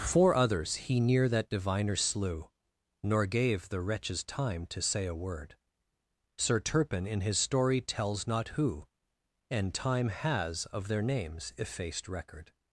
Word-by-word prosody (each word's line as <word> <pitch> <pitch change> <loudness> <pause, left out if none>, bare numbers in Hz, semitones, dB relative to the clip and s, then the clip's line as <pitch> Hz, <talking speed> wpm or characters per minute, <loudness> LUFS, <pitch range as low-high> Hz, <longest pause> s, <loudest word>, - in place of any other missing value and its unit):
Four 180 +1 +7
others 110 -11 +3
he 125 -2 0
near 130 +2 +5
that 110 -2 +1
Diviner 100 0 0
slew, 90 -4 0 0.5
Nor 105 +1 +2
gave 105 -3 +1
the 95 - -3
wretches 90 -2 -3
time 95 -5 -4
to 95 - -8
say 100 +2 +2
a 85 -2 -5
word. 85 -4 -8 0.8
Sir 115 -2 +3
Turpin 110 - 0
in 105 -2 -2
his 100 -1 +2
story 130 +1 +4
tells 105 -4 -3
not 115 -1 -1
who, 110 - -2 0.6
And 95 -4 -1
Time 125 -2 0
has 85 - -1
of 100 -3 -7
their 105 -1 0
names 105 - -3
effaced - - -6
record. - - -10
105 Hz, 150 wpm, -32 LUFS, 95-125 Hz, 0.8 s, Four